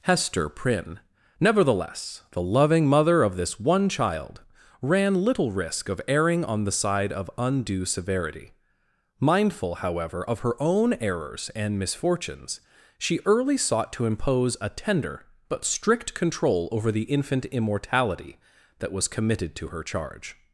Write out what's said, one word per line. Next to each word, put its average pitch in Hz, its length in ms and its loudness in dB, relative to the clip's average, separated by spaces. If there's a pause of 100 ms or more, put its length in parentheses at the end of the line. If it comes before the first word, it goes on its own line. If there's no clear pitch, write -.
Hester 90 440 0
Prynne, 104 500 -4 (400)
nevertheless, 160 920 2
the 90 100 -4
loving 143 460 6
mother 151 340 6
of 98 160 2
this 90 220 -4
one 185 280 2
child, 90 540 -4 (400)
ran 190 420 2
little 202 280 2
risk 90 380 -4
of 95 180 -2
erring 160 360 2
on 107 200 -2
the 101 80 0
side 101 420 0
of 95 240 -6
undue 117 480 0
severity. 90 680 -4 (680)
Mindful, 165 560 2
however, 85 520 -4
of 117 120 -2
her 120 200 -2
own 202 360 2
errors 85 560 -6
and 104 260 -2
misfortunes, 95 840 -4 (360)
she - 300 -2
early 254 300 4
sought - 360 0
to 117 140 0
impose 123 520 2
a 104 100 -4
tender 107 580 -4 (220)
but - 160 -6
strict - 500 0
control 127 560 0
over 110 200 0
the 110 120 0
infant 139 420 -2
immortality 104 920 -2 (420)
that - 140 -6
was 95 140 -2
committed 110 500 -2
to 80 100 -8
her 80 160 -10
charge. - 580 -8 (140)